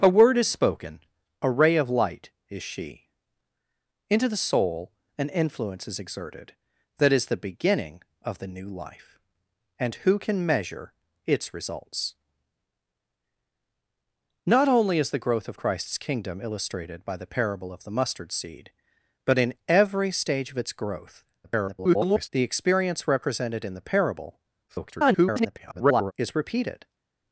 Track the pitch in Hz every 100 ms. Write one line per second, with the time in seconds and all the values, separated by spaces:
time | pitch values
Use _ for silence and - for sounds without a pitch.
0 | 190 190 233 240 226 - 110 80 80 78
1 | _ _ _ _ 139 123 156 165 127 123
2 | 98 - - _ _ 98 - - 78 58
3 | _ _ _ _ _ _ _ _ _ _
4 | _ 214 247 214 - 131 92 82 90 _
5 | _ - 143 180 160 - 107 92 - 98
6 | 92 - 82 - - _ _ _ _ -
7 | 143 135 - 107 98 87 185 185 80 82
8 | _ _ - 98 98 92 98 92 78 -
9 | - _ _ _ _ _ _ _ 123 -
10 | 190 202 - 196 175 127 92 - - _
11 | _ _ - 139 - 85 - 85 - -
12 | - _ _ _ _ _ _ _ _ _
13 | _ _ _ _ _ _ _ _ _ _
14 | _ _ _ _ - 247 277 247 208 165
15 | 143 135 127 117 - - 110 92 - -
16 | - 127 98 90 113 104 - 92 82 87
17 | - 92 92 - 110 98 92 90 - 110
18 | 127 - 85 - 87 71 - _ _ _
19 | _ _ - 131 123 - - 175 202 196
20 | 196 185 - 135 131 131 117 - 104 95
21 | - - _ _ - 113 98 98 185 170
22 | 180 208 - 135 123 - 185 190 185 170
23 | - 135 143 120 120 113 101 92 - 196
24 | 160 78 76 _ _ _ _ - - -
25 | 285 190 175 107 226 - - - 131 123
26 | 98 - 117 156 147 240 247 - - _
27 | _ _ _